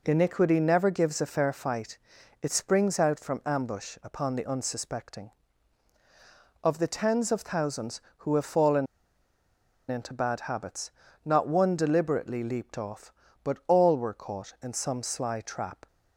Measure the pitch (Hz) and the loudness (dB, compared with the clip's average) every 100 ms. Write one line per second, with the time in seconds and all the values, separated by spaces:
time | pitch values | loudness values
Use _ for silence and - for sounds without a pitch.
0 | - 156 175 - 175 160 156 170 196 185 | 2 2 2 4 4 4 4 4 2 2
1 | 165 151 147 - 139 - 139 117 110 - | 0 0 -4 0 0 0 -4 -4 -6 -18
2 | _ - - _ 151 - - 190 202 185 | _ -20 -20 _ -4 -4 2 2 2 2
3 | 156 151 - 131 147 143 123 101 - - | 2 0 -4 -6 -2 -2 -2 -6 -10 -16
4 | - - 139 127 117 131 - 117 - 120 | -16 -6 -4 -2 -4 -4 -4 -8 -8 -10
5 | - - 101 _ _ _ _ _ _ _ | -10 -18 -18 _ _ _ _ _ _ _
6 | _ _ - _ _ _ 165 156 165 - | _ _ -20 _ _ _ 0 2 -2 0
7 | 220 233 226 214 - 170 147 139 113 - | 0 2 0 -2 -2 -2 -2 -4 -8 -10
8 | _ _ 147 151 - 165 151 147 135 _ | _ _ 0 0 2 4 4 4 0 _
9 | _ _ _ _ _ _ _ _ - 123 | _ _ _ _ _ _ _ _ -6 -6
10 | - 127 123 120 - 117 95 - - _ | -6 -4 -2 -2 -4 -6 -8 -12 -14 _
11 | _ _ 151 156 - 165 190 175 156 160 | _ _ 2 2 4 2 2 2 2 2
12 | 160 135 - 120 117 123 - - 104 104 | 2 -2 -2 -6 -4 -4 -6 -8 -8 -10
13 | - _ _ _ - 135 - 180 175 143 | -18 _ _ _ -6 -6 2 6 6 4
14 | 117 - - 101 95 - 127 113 - 123 | -2 -6 -8 -10 -10 -14 -10 -6 -4 -4
15 | 120 - 120 113 - - 95 95 - _ | -6 -6 -4 -4 -8 -8 -8 -10 -20 _
16 | _ | _